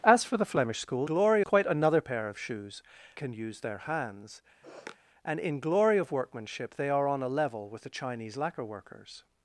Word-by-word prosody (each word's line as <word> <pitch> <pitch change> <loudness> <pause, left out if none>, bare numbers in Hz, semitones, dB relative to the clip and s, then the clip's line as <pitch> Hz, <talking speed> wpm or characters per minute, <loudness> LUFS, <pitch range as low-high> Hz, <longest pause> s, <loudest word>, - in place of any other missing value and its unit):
As 230 +2 +9
for 240 - -2
the 205 -4 +1
Flemish 125 -8 +1
school, 130 +1 -2
glory 205 +7 +5
quite 200 0 +5
another 155 -1 +4
pair 115 -6 -4
of 105 - -13
shoes. 100 -4 -9 0.3
Can 140 -3 -8
use 110 -2 -10
their 105 -3 -6
hands, 110 -10 -6 0.8
and 155 -1 -3
in 150 -6 -3
glory 205 +8 +5
of 175 -5 0
workmanship 120 -3 -6
they 140 -2 -2
are 140 0 +3
on 140 -1 -1
a 130 - -2
level 125 -7 -2
with 115 0 -14
the - - -13
Chinese 120 -5 -8
lacquer 155 -1 -4
workers. 105 -3 -15
140 Hz, 190 wpm, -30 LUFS, 115-160 Hz, 0.8 s, As